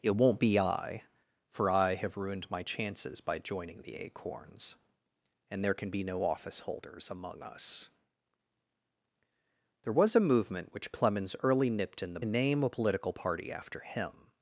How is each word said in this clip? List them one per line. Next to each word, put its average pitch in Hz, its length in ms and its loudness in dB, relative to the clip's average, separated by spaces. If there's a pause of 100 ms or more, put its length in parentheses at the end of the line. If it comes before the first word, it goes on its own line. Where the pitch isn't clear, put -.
It 104 140 4
won't 117 240 6
be 107 180 6
I, 95 460 0 (460)
for 101 200 2
I 92 260 4
have 95 220 -4
ruined 98 320 -6
my 90 140 -4
chances - 580 -6
by 80 180 -2
joining 87 420 -8
the - 140 -12
Acorns, - 800 -8 (760)
and 101 140 -4
there 101 100 2
can 101 160 -4
be 98 140 -2
no 92 200 -2
office 82 380 -2
holders - 480 -8
among 92 340 -10
us. - 460 -4 (1900)
There 113 100 -2
was 208 220 6
a 240 40 10
movement 117 540 2
which - 180 -6
Clemens 101 500 0
early 131 280 4
nipped 104 320 -2
in 90 120 -6
the 85 100 -6
name 135 400 2
a 123 60 2
political 98 420 0
party 90 400 -4
after - 280 -10
him. - 480 -8 (140)